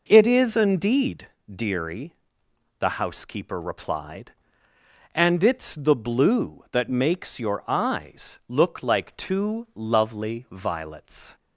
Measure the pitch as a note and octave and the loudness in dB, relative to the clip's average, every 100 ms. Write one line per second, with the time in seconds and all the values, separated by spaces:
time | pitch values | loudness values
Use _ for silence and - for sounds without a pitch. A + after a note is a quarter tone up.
0 | _ G#3+ G#3+ B3 B3 A3+ G#3 F#3 G3 C4+ | _ 8 8 4 2 2 2 2 2 0
1 | A#3 E2+ - _ - F#2+ A2 F#2 E2 F2+ | 0 -6 -16 _ -18 -6 -2 -2 -4 -8
2 | D#3+ _ _ _ _ _ _ _ A2 - | -12 _ _ _ _ _ _ _ -4 -2
3 | F#2+ - - G#2 F#2 F#2 E2+ - - D2+ | -6 -6 -10 -10 -8 -8 -6 -8 -6 -6
4 | D2+ E2+ B2 _ _ _ _ _ _ _ | -6 -14 -16 _ _ _ _ _ _ _
5 | _ - F3 F3 G3+ B3 - D3+ C#3+ C3 | _ 0 2 4 2 2 -8 -2 2 2
6 | A2+ A#2+ D3+ A#3+ - D2 - B2 A#2 B2+ | 2 2 2 2 -2 -8 -4 -2 0 0
7 | C3+ F3+ - - A2 G2+ - D3 A#3+ C#3+ | 0 -2 -8 -6 -4 -4 -2 -2 -2 -4
8 | D2+ - - - _ B2 F3 - B2 G#2+ | -10 -18 -18 -18 _ 2 2 0 0 0
9 | - - - F#3+ G#3 A3 A#3 - A2 A2+ | 0 -14 -4 -2 -2 -4 -10 -10 0 2
10 | A2 G#2+ G#2+ A#2 B2+ F#2+ F#2+ E2 D#2+ D#2 | 2 -2 -6 -6 -10 -8 -6 -6 -8 -14
11 | _ - - - _ | _ -20 -20 -20 _